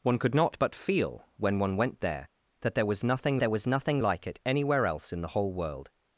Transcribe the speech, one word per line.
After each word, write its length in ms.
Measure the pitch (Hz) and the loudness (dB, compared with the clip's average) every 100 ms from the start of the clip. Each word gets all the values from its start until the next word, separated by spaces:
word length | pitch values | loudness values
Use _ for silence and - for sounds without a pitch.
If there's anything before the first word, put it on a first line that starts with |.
One 140 | 127 123 | 2 2
could 160 | 123 | 2
not 240 | 135 160 - | 2 2 2
but 180 | 123 - | -2 -2
feel 480 | - 196 82 60 - - | -2 0 0 -4 -18 -2
when 200 | 104 101 | 0 2
one 160 | 98 | 0
went 260 | 95 123 - | 2 -2 -2
there 260 | 90 73 65 _ _ _ | -4 -4 -10 _ _ _
that 140 | 120 | -2
there 120 | - 107 | 0 0
was 160 | 104 | 0
nothing 360 | 120 131 147 135 | 0 0 0 0
there 120 | 113 | 2
was 160 | 110 127 | 0 0
nothing 340 | 135 - 143 | 0 0 0
like 280 | 110 87 - | 0 -2 -6
it 140 | - | -6
anywhere 400 | - 139 143 143 | -2 0 2 2
else 280 | 101 76 - | 2 -2 -6
in 80 | 85 | -6
the 80 | 82 | -4
whole 240 | 107 101 | -2 -2
world. 360 | 90 82 67 69 _ _ | -2 -4 -6 -14 _ _